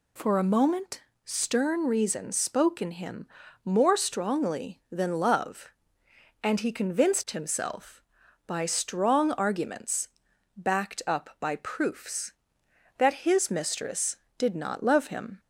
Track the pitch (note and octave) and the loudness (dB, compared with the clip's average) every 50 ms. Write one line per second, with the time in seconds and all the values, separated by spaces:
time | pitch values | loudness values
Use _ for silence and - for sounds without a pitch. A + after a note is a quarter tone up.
0 | _ _ _ - - A3 G3+ F#3+ F#3+ F#3+ G3+ A3+ C4 D4+ F4 F#4 G4 _ - - | _ _ _ -4 0 2 2 2 4 4 4 4 4 4 2 0 -4 _ -14 -16
1 | _ _ _ _ _ - - - - - - A#3+ C4+ D4+ E4 E4+ E4 C4 A3+ A3 | _ _ _ _ _ -8 -4 -4 -2 0 0 0 2 2 0 0 0 0 2 2
2 | A3 G#3+ - G3 G3 A3 G3 - - - - B3+ D#4 E4+ E4+ - G#3 F3 E3+ F3 | 2 0 0 -4 -6 -6 -4 -4 -4 0 2 2 2 2 2 0 -8 -8 -6 -8
3 | F#3 E3+ - - - _ - - - - - _ _ F#3 F#3 G#3+ C4 E4+ G4+ - | -10 -10 -10 -12 -14 _ -20 -20 -20 -20 -20 _ _ 2 4 6 6 6 6 4
4 | - - - G3+ F3 G3+ C4 D#4 C#4+ F3+ D#3 C#3 - - F3+ _ _ _ F3 F3 | 0 -4 -4 -4 -2 -2 0 0 0 -2 -2 -4 -6 -10 -12 _ _ _ -4 -2
5 | F#3 F3+ F3 E3 F3 A#3 A3 - - - - - - - _ _ _ _ _ _ | -2 -2 0 0 2 2 2 2 0 -6 -12 -18 -20 -20 _ _ _ _ _ _
6 | _ _ _ _ _ _ _ _ - G#3+ G#3+ G3+ G#3+ A#3 A3+ - G#3 F#3 E3+ F#3 | _ _ _ _ _ _ _ _ 0 0 0 0 0 -2 -2 -2 -4 -2 4 4
7 | D4 F#4 G4 - - - - E3 D#3 D#3+ - - - - - - - - - _ | 4 4 4 0 -4 -6 -8 -8 -6 -4 -4 -4 -4 -6 -6 -10 -14 -20 -20 _
8 | _ _ _ _ _ _ _ _ _ - F3+ E3+ E3 E3 - - - - - F3 | _ _ _ _ _ _ _ _ _ -6 -4 -4 -2 -2 -2 -4 -4 -4 -2 2
9 | F#3+ A3+ C4 C#4+ D#4 D4+ - - G3 G#3 G#3 F3+ D#3 - - - - - - - | 4 4 4 4 4 2 2 0 0 0 0 0 -4 -6 -6 -12 -6 -4 -4 -4
10 | - _ _ _ _ _ _ _ _ _ _ G3+ F3+ F#3+ F#3+ F#3+ G3 - - - | -4 _ _ _ _ _ _ _ _ _ _ -4 0 0 0 0 -2 -4 -10 -8
11 | - - E3 D3 - - - _ - D3+ D3 D3 - - - - D#4 G3+ - - | -2 -2 -2 -2 -4 -10 -10 _ -4 -4 -4 -4 -6 -10 -4 -2 -2 -2 -2 -6
12 | - - - - - - _ _ _ _ _ _ _ _ _ _ _ _ _ - | -14 -10 -8 -8 -8 -10 _ _ _ _ _ _ _ _ _ _ _ _ _ 4
13 | B3+ C4+ C#4 - - E4 F#4 F#4+ - - F#3 D#3+ D3+ - - - - - - - | 4 4 4 2 2 4 4 4 2 2 -2 -2 -2 -4 -6 -6 -6 -8 -6 -4
14 | - - - _ _ _ _ _ B3 A#3+ F3 D#3+ D3+ C3 - - - A#3 C#4+ D4+ | -4 -4 -6 _ _ _ _ _ -2 -2 -2 -2 -6 -6 -6 0 2 4 4 4
15 | C#4+ - - - - A3+ G3 - _ | 2 0 -8 -8 -8 -10 -14 -16 _